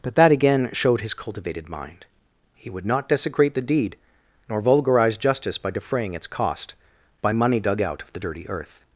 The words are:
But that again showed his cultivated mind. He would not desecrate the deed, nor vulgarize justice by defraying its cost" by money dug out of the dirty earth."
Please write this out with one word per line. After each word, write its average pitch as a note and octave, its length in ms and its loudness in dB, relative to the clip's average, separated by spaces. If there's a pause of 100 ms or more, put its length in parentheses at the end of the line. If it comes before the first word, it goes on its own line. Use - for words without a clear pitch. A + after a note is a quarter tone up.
But B2 140 -8
that D#3+ 160 8
again C3+ 420 4
showed B2 280 2
his G#2+ 120 -4
cultivated E2 560 -8
mind. D#2 360 -12 (500)
He - 140 -16
would F#2 160 -10
not B2+ 240 -2
desecrate C#3+ 440 2
the C3 80 -2
deed, B2+ 360 -2 (520)
nor G#2+ 120 -2
vulgarize B2 560 4
justice C3 400 -2
by F#2+ 140 -6
defraying G#2+ 420 -4
its E2 140 -10
cost" - 460 -4 (480)
by G#2+ 120 0
money A#2 280 2
dug G2+ 220 -2
out D#2+ 200 -4
of - 120 -20
the F#2 60 -10
dirty E2 320 -8
earth." E2+ 300 -10 (160)